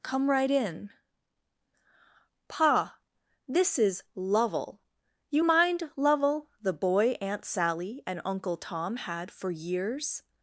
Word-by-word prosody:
Come 270 +1 0
right 265 -1 +3
in. 210 - -1 1.6
Pa, 315 -2 +3 0.5
this 335 +4 +2
is 195 -5 +2
Lovell 205 +5 -1 0.5
you 300 +2 +3
mind 335 0 +4
Lovell, 295 +1 +2
the 190 -3 0
boy 195 - +2
Aunt 200 +1 -4
Sally 175 - -2
and 185 -2 -5
Uncle 190 -2 -3
Tom 170 +5 -5
had 175 -6 -6
for 185 - -6
years?" 180 - -3
215 Hz, 115 wpm, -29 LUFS, 185-285 Hz, 1.6 s, mind